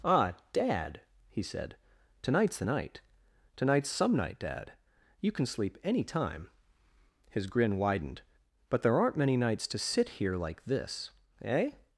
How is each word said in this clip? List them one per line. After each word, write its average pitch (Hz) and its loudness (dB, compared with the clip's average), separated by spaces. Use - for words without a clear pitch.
"Ah, 127 4
Dad," 104 0
he - -4
said, - -8
"tonight's 180 2
the - -2
night! - -2
Tonight's 139 2
some 247 2
night, 98 -2
Dad. - -8
You - 0
can 135 0
sleep 98 -2
any 208 0
time" 80 -4
his 98 -2
grin 110 2
widened 95 0
"but 123 0
there 120 4
aren't 247 2
many 135 4
nights 117 0
to 104 -6
sit - 0
here 92 0
like 82 -6
this - -6
Eh?" 160 0